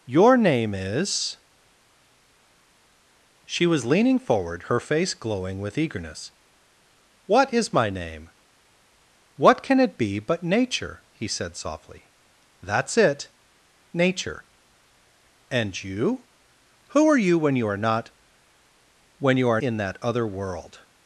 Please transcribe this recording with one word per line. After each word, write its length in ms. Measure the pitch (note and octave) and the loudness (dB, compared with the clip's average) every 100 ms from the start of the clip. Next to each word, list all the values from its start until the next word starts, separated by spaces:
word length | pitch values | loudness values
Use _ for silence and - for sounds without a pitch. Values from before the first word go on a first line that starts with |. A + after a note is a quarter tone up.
Your 300 | - C3+ A3 | 2 6 6
name 380 | B3+ G3+ B2+ A2+ | 6 4 2 0
is" 640 | G2 F#2+ A#2 G3 - - - _ _ _ _ _ _ _ _ _ _ _ _ _ _ _ _ _ _ _ _ | -2 -4 -4 -4 -4 -6 -10 _ _ _ _ _ _ _ _ _ _ _ _ _ _ _ _ _ _ _ _
She 220 | - - F3 | -10 0 2
was 180 | D#3+ | 2
leaning 320 | A2+ E3 B3 B3+ | 2 2 4 2
forward, 460 | - A2 E2+ E2+ | 2 0 0 -8
her 180 | - A#2+ | -2 -2
face 340 | - D3+ F3+ | 0 -2 -2
glowing 460 | - A2+ G2+ F#2 F#2+ | -6 -6 -4 -4 -6
with 180 | G2+ C#3+ | -6 -4
eagerness. 540 | D#3 G2+ E2 D#2 - _ _ _ _ _ _ _ _ _ | -4 -6 -12 -16 -18 _ _ _ _ _ _ _ _ _
"What 280 | - A3+ C4+ | 2 2 4
is 200 | A#3 A3 | 0 0
my 160 | D3+ G#2+ | 0 0
name?" 420 | F#2+ E2+ D#2+ E2 _ _ _ _ _ _ _ _ _ _ | -2 -8 -12 -18 _ _ _ _ _ _ _ _ _ _
"What 260 | - E3 B3 | 4 6 6
can 200 | - C4 | 2 2
it 160 | B3 - | 2 0
be 220 | G#2+ G2+ | -2 -2
but 220 | G#2 E3+ | -4 -4
'Nature'," 640 | E3+ G#3 B3 - D#2+ - _ | 0 0 0 -4 -10 -14 _
he 160 | _ A2 | _ -8
said 300 | - F#2 E2 | -6 -8 -8
softly. 540 | F2 D2+ - - _ _ _ _ _ _ | -12 -12 -16 -20 _ _ _ _ _ _
"That's 360 | F2+ G#2+ - A#3 | -2 -2 0 2
it, 300 | F#3 C#3+ - _ _ _ _ _ _ | 2 2 -10 _ _ _ _ _ _
'Nature'." 540 | F3 F3+ F#3 - - _ _ _ _ _ _ _ _ _ _ _ | 0 0 0 -8 -12 _ _ _ _ _ _ _ _ _ _ _
"And 240 | B2+ G#2 F2+ | -4 -4 -8
you? 440 | G2 F#2+ D#3+ B3+ _ _ _ _ _ _ _ | -10 -4 -2 -4 _ _ _ _ _ _ _
Who 200 | C#4+ D#4 | 2 4
are 100 | C#4 | 4
you 180 | F#3 E3+ | 2 2
when 200 | D3+ C3 | 2 0
you 100 | A2 | 0
are 160 | G2+ | -2
not 280 | A2+ A2+ - _ _ _ _ _ _ _ _ _ _ _ | 0 -2 -4 _ _ _ _ _ _ _ _ _ _ _
when 180 | C#3 | 0
you 140 | C3 B2 | 2 2
are 120 | A2 | 2
in 140 | B2+ A2 | 0 -2
that 200 | F#2+ - | -4 -4
other 240 | B2 A#2 A2+ | -4 -2 -4
world?" 540 | F#2+ G2 E2+ - - _ _ | -6 -8 -8 -12 -20 _ _